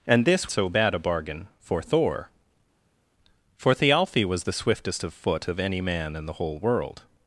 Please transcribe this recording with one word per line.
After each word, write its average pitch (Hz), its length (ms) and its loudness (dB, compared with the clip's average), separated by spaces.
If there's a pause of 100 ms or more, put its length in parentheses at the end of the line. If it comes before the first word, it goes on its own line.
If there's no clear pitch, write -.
And 120 180 6
this 180 240 2
so 95 200 0
bad 107 240 2
a 90 60 -4
bargain 82 480 -4 (120)
for 85 220 -4
Thor, 127 480 -2 (1200)
for - 200 2
Thialfi 143 500 4
was 90 180 -2
the 92 100 -2
swiftest - 500 -2
of 85 100 -6
foot - 340 -2
of 87 120 -4
any 92 220 -2
man 82 360 -4
in 78 100 -8
the 80 60 -8
whole 78 260 -6
world. 110 440 -2 (240)